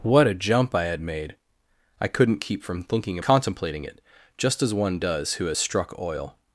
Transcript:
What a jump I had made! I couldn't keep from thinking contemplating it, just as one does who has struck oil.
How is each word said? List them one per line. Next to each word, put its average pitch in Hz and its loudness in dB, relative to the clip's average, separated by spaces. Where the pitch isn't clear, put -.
What 139 6
a 107 2
jump 107 2
I 87 0
had 85 -4
made! 80 -6
I 104 -2
couldn't 113 2
keep - -4
from 92 -8
thinking 107 -2
contemplating 92 0
it, - -14
just - 0
as 113 2
one 101 0
does 85 -2
who 92 -4
has 78 -2
struck - -2
oil. 76 -6